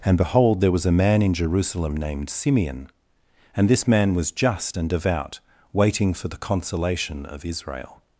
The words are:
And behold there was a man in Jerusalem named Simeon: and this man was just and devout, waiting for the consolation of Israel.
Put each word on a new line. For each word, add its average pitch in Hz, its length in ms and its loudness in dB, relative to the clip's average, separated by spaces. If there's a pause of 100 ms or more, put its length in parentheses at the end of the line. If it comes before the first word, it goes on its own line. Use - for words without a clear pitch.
And 92 140 4
behold 110 440 2
there 95 100 4
was 90 140 0
a 90 60 4
man 98 300 4
in 98 120 2
Jerusalem 85 600 -2
named 76 340 -6
Simeon: 76 600 -2 (640)
and 101 140 4
this 123 180 4
man 104 280 4
was 85 160 -2
just - 480 -2
and 82 140 -2
devout, 82 500 -2 (320)
waiting 101 420 2
for - 140 -8
the - 100 -8
consolation 85 880 -4
of 71 200 -14
Israel. 71 560 -10 (180)